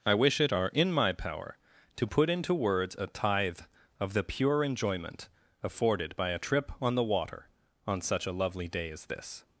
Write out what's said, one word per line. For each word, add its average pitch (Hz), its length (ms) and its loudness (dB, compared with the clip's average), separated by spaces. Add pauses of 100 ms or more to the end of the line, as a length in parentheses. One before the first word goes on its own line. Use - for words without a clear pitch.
I 104 80 6
wish 127 280 4
it 147 100 4
are 92 180 2
in 180 220 2
my 123 220 4
power - 440 -6 (380)
to 117 120 0
put 156 220 4
into 175 240 0
words 98 440 2
a 98 100 -4
tithe 101 540 0 (380)
of 98 140 -2
the 101 100 2
pure 147 400 0
enjoyment 98 680 -4 (320)
afforded 98 540 0
by 90 160 0
a 87 80 -2
trip - 320 0 (100)
on 123 140 2
the 123 80 2
water 98 460 -2 (360)
on 95 160 0
such - 240 -2
a 95 60 -4
lovely 90 360 -2
day 85 220 -4
as 78 160 -12
this. - 380 -10 (160)